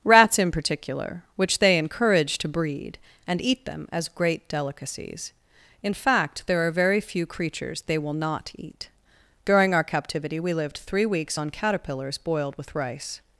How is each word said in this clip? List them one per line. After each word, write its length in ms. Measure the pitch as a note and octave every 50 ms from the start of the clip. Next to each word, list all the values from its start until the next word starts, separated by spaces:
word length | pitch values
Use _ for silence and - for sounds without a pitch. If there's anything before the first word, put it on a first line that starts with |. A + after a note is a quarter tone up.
| _
Rats 360 | G#3+ A3+ A3+ A3+ A3 - -
in 120 | F#3+ F3
particular, 720 | - D#3+ C#3+ - D3+ - - - C3+ C#3 - - - F3 _ _ _
which 240 | - F#3+ F3+ - -
they 180 | G#3 G3 F3+
encourage 640 | E3 D#3 D#3 - - A#3+ A3+ G3+ E3+ D3+ - - -
to 80 | -
breed, 500 | D#3 D3 E3 E3 D3+ C#3+ - - - - - - - _ _ _
and 120 | - F3+
eat 280 | F3 - B3 B3+ - _
them 200 | - D3 D#3 D3+ -
as 160 | - E3+ D#3+
great 400 | - _ - F3 E3+ E3 - _
delicacies; 840 | _ - D3 C#3+ C#3 C#3+ - C3+ - - - - - - E3 - - _ _ _ _ _ _ _ _ _ _ -
in 100 | G3+ G3
fact, 500 | - - C4+ B3+ G#3 D#3+ D3 - - -
there 200 | - F3+ E3+ E3
are 60 | E3
very 300 | D#3+ F3+ F3+ F#3 G3+ G#3+
few 240 | G3+ - - F3+ E3+
creatures 560 | - - - F3 D#3 - - - - D#3 -
they 160 | - - D#3+
will 160 | D#3 D3 D3 D3
not 360 | D#3 D#3 D#3 D#3 - - - -
eat. 320 | - - D#3 - _ - - _ _ _ _ _ _ _ _ _ _ _
During 300 | - G3+ G3 F#3+ F#3+ F#3
our 80 | E3
captivity 560 | D#3 - - D3+ - - - D#3+ C#3+ D#3 D#3+ D#3+
we 160 | E3+ F3+ E3+
lived 240 | D#3+ D3+ C#3+ - -
three 280 | - - F#3+ G3 G#3+
weeks 340 | A3 G3 E3 D#3 - - D#3
on 100 | D3+ D3+
caterpillars 720 | - - - G#3+ G3+ F3+ - - C#3 C3 C3+ C3+ C#3 -
boiled 380 | _ E3+ D#3+ D3+ C#3+ C#3 -
with 180 | - C#3 - -
rice. 480 | D#3 C3+ B2 B2+ C#3 - - - - _ _ _